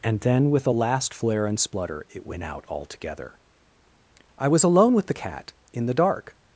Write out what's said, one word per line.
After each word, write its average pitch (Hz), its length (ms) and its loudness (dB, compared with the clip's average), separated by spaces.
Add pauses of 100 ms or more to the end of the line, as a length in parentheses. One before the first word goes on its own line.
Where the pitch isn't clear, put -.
And 110 180 -2
then, 127 280 4
with 143 160 2
a 131 60 2
last 120 440 0
flare 107 320 -2
and 104 140 -2
splutter 82 500 -6
it 90 160 -14
went 82 180 -10
out 73 260 -12
altogether. 73 720 -12 (1000)
I 135 100 -2
was 160 160 4
alone 190 300 6
with 226 140 2
the - 60 -2
cat - 420 -8 (200)
in 120 140 -4
the 123 80 -2
dark! 165 420 0 (180)